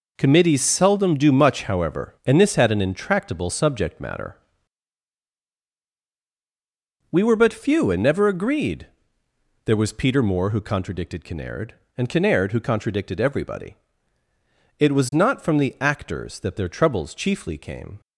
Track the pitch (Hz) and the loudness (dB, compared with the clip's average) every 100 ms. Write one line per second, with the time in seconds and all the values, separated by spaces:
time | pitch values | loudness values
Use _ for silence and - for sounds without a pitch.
0 | _ - 135 156 175 139 - - 190 202 | _ 0 4 6 4 2 0 2 2 2
1 | 190 143 147 131 143 - - 92 80 71 | 0 4 4 6 4 2 -4 -2 -2 -4
2 | - _ - 147 202 - 117 104 95 92 | -10 _ 2 4 4 4 2 2 -2 -4
3 | - 196 - 85 87 - 151 123 80 - | -2 -4 -2 -6 -6 -2 -2 0 -6 -4
4 | 62 50 50 - _ _ _ _ _ _ | -10 -10 -12 -16 _ _ _ _ _ _
5 | _ _ _ _ _ _ _ _ _ _ | _ _ _ _ _ _ _ _ _ _
6 | _ _ _ _ _ _ _ _ _ _ | _ _ _ _ _ _ _ _ _ _
7 | _ 160 220 214 233 - - 320 135 87 | _ 0 2 4 2 2 0 2 2 2
8 | 120 165 208 180 214 294 139 69 - _ | 2 2 0 0 -4 -2 -4 -6 -12 _
9 | _ _ _ _ _ _ - 107 107 - | _ _ _ _ _ _ -2 0 0 0
10 | 135 135 110 90 98 107 - 98 92 87 | 0 2 0 0 0 -2 -2 -4 -4 -8
11 | 85 87 - 80 62 60 113 _ _ - | -8 -10 -10 -10 -10 -10 -12 _ _ -6
12 | 123 170 208 127 98 117 - 113 117 98 | -2 0 2 2 0 -2 -2 -2 -2 -4
13 | - 92 127 107 71 50 - - _ _ | -6 -2 -2 -2 -8 -10 -14 -20 _ _
14 | _ _ _ _ _ _ _ _ 147 139 | _ _ _ _ _ _ _ _ 2 4
15 | 127 151 214 - - 151 139 - 143 143 | 2 2 0 0 0 0 0 0 -2 -2
16 | - 69 58 - 101 - 90 - 165 110 | -8 -8 -8 -8 -8 -4 -6 0 0 0
17 | 73 - 196 196 - 76 - 67 - 98 | -6 -6 -4 -4 -6 -10 -12 -14 -14 -18
18 | _ | _